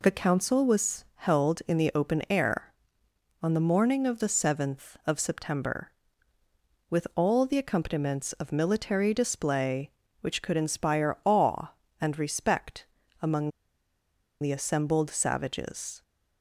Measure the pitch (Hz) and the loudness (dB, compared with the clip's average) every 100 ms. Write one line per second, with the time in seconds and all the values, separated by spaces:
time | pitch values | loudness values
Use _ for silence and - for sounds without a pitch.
0 | 196 190 185 185 - 254 269 208 - - | 2 2 2 2 2 2 4 2 0 -6
1 | - _ - 151 143 170 - 165 156 147 | -14 _ 0 2 2 0 0 2 2 0
2 | 147 160 - 190 120 - - _ _ _ | 0 -2 0 -2 0 -2 -8 _ _ _
3 | _ _ _ _ 165 160 165 175 240 269 | _ _ _ _ 0 2 2 4 2 2
4 | 262 233 214 - 156 147 139 135 - - | -2 -2 -2 0 0 0 -2 -4 -14 -6
5 | - 151 - - - 143 131 - - _ | -4 -2 -4 -6 -4 -4 -4 -6 -10 _
6 | _ _ _ _ _ _ _ _ _ 170 | _ _ _ _ _ _ _ _ _ -4
7 | - - 180 240 262 277 269 175 160 156 | -2 0 2 2 2 0 0 -2 0 -2
8 | 143 139 - - 151 151 165 220 - 196 | -2 -2 -6 -8 -4 0 2 0 0 0
9 | 202 214 240 - 151 139 131 131 147 _ | 0 0 -2 -2 0 0 0 -2 -6 _
10 | _ _ 147 - - 160 156 - 160 151 | _ _ -6 -6 -2 0 0 -2 0 2
11 | 151 - 196 208 139 - 160 _ _ _ | 0 0 2 4 4 0 -10 _ _ _
12 | 156 147 147 - - 185 - - - _ | -4 -2 -4 -2 0 0 -2 -18 -20 _
13 | _ _ 160 151 151 - _ _ _ _ | _ _ -2 0 -2 -6 _ _ _ _
14 | _ _ _ _ 147 139 - 151 151 160 | _ _ _ _ -4 -2 -2 -2 2 0
15 | 151 - 127 135 139 - 60 - - - | 0 -2 -2 -2 -4 -6 -8 -10 -14 -14
16 | _ _ _ _ | _ _ _ _